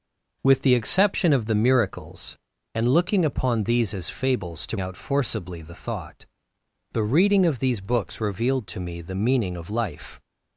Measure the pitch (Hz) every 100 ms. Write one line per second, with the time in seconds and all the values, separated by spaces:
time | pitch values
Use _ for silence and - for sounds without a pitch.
0 | _ _ _ _ 135 135 131 123 - -
1 | 202 - 170 135 110 107 117 131 101 -
2 | 80 - - - _ _ _ 113 120 147
3 | 175 196 160 - 127 117 101 120 110 98
4 | - - 131 123 92 85 - - 92 92
5 | - 139 131 107 87 85 80 87 - 104
6 | 78 - - _ _ _ _ _ _ 117
7 | 107 143 196 196 175 135 131 113 95 120
8 | - - 107 95 120 135 107 101 87 85
9 | 82 95 113 131 95 87 87 110 104 71
10 | - - _ _ _